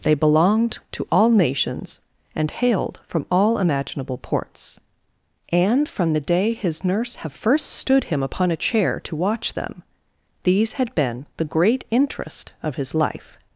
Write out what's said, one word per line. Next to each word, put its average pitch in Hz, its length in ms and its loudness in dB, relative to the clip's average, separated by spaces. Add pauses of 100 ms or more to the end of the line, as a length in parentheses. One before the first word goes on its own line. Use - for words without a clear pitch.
They 156 120 2
belonged 170 640 2 (140)
to - 180 -6
all 202 180 4
nations, 143 720 0 (340)
and 156 160 0
hailed 214 580 -2
from - 240 -4
all 202 280 2
imaginable 139 600 -2
ports; - 600 -6 (720)
and 208 380 2
from 165 240 0
the 156 80 2
day 185 320 0
his 185 320 -4
nurse 202 320 -2
have - 160 -8
first - 340 2
stood - 380 2
him 139 180 0
upon 180 280 0
a 165 60 0
chair 160 440 0
to - 160 -6
watch 202 380 -2
them, - 280 -8 (600)
these 196 300 2
had 247 220 -2
been 123 320 0 (120)
the 160 60 0
great 190 460 2
interest - 640 -2 (100)
of 151 140 -4
his 139 180 -4
life. - 440 -2 (160)